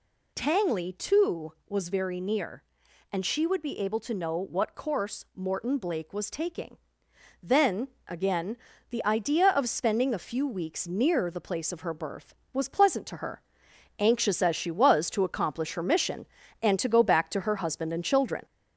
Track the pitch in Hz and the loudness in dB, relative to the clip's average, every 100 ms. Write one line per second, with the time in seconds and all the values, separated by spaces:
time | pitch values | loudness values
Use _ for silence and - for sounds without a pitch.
0 | _ _ _ - 247 349 415 196 175 185 | _ _ _ -4 0 2 2 0 -4 -8
1 | - 403 349 175 160 _ _ 202 175 190 | 2 4 4 0 -6 _ _ -4 0 -2
2 | 185 180 185 214 120 156 _ _ _ _ | -2 -4 -2 -2 -2 -10 _ _ _ _
3 | _ 185 190 - 330 381 294 - 196 220 | _ -4 -2 0 0 0 -2 -4 -2 -2
4 | - 208 165 165 190 175 214 - 302 285 | -4 -4 -2 -2 -2 -2 -2 -4 -4 -2
5 | 196 - - - 185 190 240 277 175 160 | -2 -8 -14 -6 -4 -2 0 -2 -2 -4
6 | 160 202 196 - 339 - - - _ _ | -4 -6 -6 -4 -6 -6 -12 -16 _ _
7 | _ _ - _ 170 269 269 185 269 _ | _ _ -20 _ 0 2 4 0 -6 _
8 | - 170 190 175 175 233 - - _ 233 | -12 -4 0 0 -2 -8 -12 -20 _ -4
9 | 208 220 214 302 381 - 247 - 226 214 | 0 0 0 4 4 4 -2 -2 0 2
10 | 269 202 - 240 285 190 160 - 170 185 | 0 -2 -4 -4 -2 -2 -6 -6 -4 0
11 | 277 330 175 170 - 170 160 - 175 160 | 2 2 0 -6 -6 -6 -4 -6 -6 -6
12 | 147 - - _ _ 262 269 - 403 208 | -6 -8 -14 _ _ -4 -4 4 4 4
13 | - 165 135 - _ _ _ - _ - | -8 -8 -8 -8 _ _ _ -20 _ 2
14 | 208 233 - 180 180 160 175 165 269 165 | 2 4 2 2 2 0 -6 4 6 6
15 | 180 - 185 - 165 156 160 - 175 339 | 2 -2 -2 0 -2 -2 -6 -4 0 0
16 | - 151 - _ - _ 220 190 240 233 | 0 -6 -12 _ -20 _ 0 2 4 4
17 | 208 160 - 196 196 208 170 - 160 165 | 6 4 2 -4 -2 -2 -2 -4 -4 -4
18 | 175 277 254 - - _ _ | 2 2 2 -4 -8 _ _